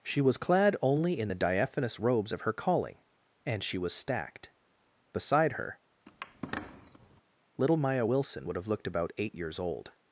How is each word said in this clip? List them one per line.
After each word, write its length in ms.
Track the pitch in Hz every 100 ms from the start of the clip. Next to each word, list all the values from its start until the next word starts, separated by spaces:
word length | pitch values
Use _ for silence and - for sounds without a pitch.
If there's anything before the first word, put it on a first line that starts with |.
She 180 | - 143
was 160 | 135 117
clad 380 | - 180 202 -
only 380 | 131 147 170 151
in 100 | 107
the 80 | 92
diaphanous 640 | 90 92 127 - 123 -
robes 320 | 113 120 104
of 100 | 92
her 120 | 113
calling, 440 | - - 165 73 - _ _ _ _ -
and 160 | 104
she 160 | - 92
was 160 | 87
stacked. 560 | - - 120 69 - - _ _ _ _ _ _
Beside 420 | - - 147 156
her, 260 | 120 - - _ _ - _ - - - - - 98 - - - - _ _ _ -
little 200 | 170 165
Maya 280 | 139 131
Wilson 460 | 110 131 135 - 82
would 100 | 87
have 120 | 98
looked 200 | 107 -
about 240 | 85 85 -
eight 180 | 107 -
years 240 | 82 80
old. 320 | 90 64 - _ _